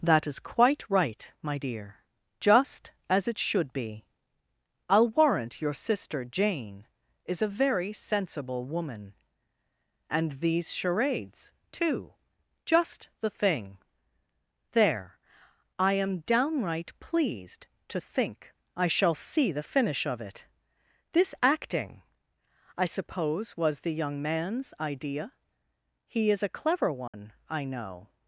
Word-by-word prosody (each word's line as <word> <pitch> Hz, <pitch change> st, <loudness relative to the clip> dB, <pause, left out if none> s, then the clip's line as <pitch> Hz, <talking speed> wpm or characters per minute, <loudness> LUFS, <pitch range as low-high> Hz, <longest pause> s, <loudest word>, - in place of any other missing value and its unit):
"That 160 Hz, -2 st, +6 dB
is 145 Hz, -3 st, -2 dB
quite 250 Hz, +5 st, +4 dB
right, 175 Hz, -, +1 dB
my 145 Hz, -2 st, -3 dB
dear, 110 Hz, -7 st, -7 dB, 0.3 s
just 235 Hz, +6 st, +5 dB, 0.2 s
as 190 Hz, +1 st, +4 dB
it 235 Hz, -2 st, -1 dB
should 170 Hz, -10 st, +3 dB
be; 110 Hz, -5 st, -6 dB, 0.8 s
I'll 215 Hz, +4 st, +7 dB
warrant 220 Hz, -, +3 dB
your 150 Hz, -2 st, -1 dB
sister 155 Hz, -, -1 dB
Jane 125 Hz, -, -2 dB, 0.4 s
is 180 Hz, +3 st, -3 dB
a 205 Hz, -2 st, 0 dB
very 210 Hz, -8 st, +2 dB
sensible 145 Hz, -, -3 dB
woman; 130 Hz, -10 st, -6 dB, 0.9 s
and 155 Hz, -2 st, -1 dB
these 165 Hz, +2 st, 0 dB
charades, 205 Hz, +10 st, -1 dB, 0.2 s
too, 335 Hz, -3 st, -1 dB, 0.5 s
just 335 Hz, +1 st, +3 dB
the 220 Hz, -, -1 dB
thing. 120 Hz, -, -1 dB, 0.9 s
There, -, -, +2 dB, 0.6 s
I 190 Hz, +1 st, +5 dB
am 195 Hz, -2 st, -1 dB
downright 230 Hz, -, 0 dB
pleased 235 Hz, -, -3 dB, 0.2 s
to -, -, -3 dB
think -, -, -4 dB, 0.2 s
I 180 Hz, 0 st, +2 dB
shall 170 Hz, -1 st, +5 dB
see 280 Hz, -, +2 dB
the 150 Hz, -1 st, -5 dB
finish 230 Hz, -, +2 dB
of 125 Hz, -2 st, -3 dB
it. 105 Hz, -2 st, -11 dB, 0.6 s
This 360 Hz, +3 st, +3 dB
acting, 280 Hz, +5 st, +1 dB, 0.7 s
I 185 Hz, -, +2 dB
suppose 180 Hz, +2 st, -3 dB
was 155 Hz, -3 st, 0 dB
the 170 Hz, -, -2 dB
young 145 Hz, -2 st, -3 dB
man's 165 Hz, -, -2 dB
idea? 150 Hz, -, -5 dB, 0.7 s
he 220 Hz, -3 st, +1 dB
is 205 Hz, -1 st, +2 dB
a -, -, +1 dB
clever 315 Hz, -, 0 dB
one, 120 Hz, -6 st, -11 dB, 0.2 s
I 155 Hz, -3 st, -3 dB
know." 110 Hz, -8 st, -8 dB
165 Hz, 125 wpm, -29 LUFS, 140-210 Hz, 0.9 s, I'll